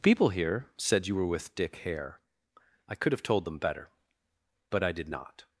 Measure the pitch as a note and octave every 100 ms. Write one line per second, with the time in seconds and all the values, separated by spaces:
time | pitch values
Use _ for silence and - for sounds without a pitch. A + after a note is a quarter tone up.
0 | G3 A#3 D#3 F#2 E2 G#2+ - - - G2+
1 | F#2 F#2+ F2 E2+ - - E2+ - F2+ D#2
2 | C#2 - _ _ _ - _ _ - G#2+
3 | D#3 C3+ - G#2+ E2+ D#2 E2 D2+ - _
4 | _ _ _ _ _ _ _ G2+ F#2 E2+
5 | D#2 C#2 C2+ - - _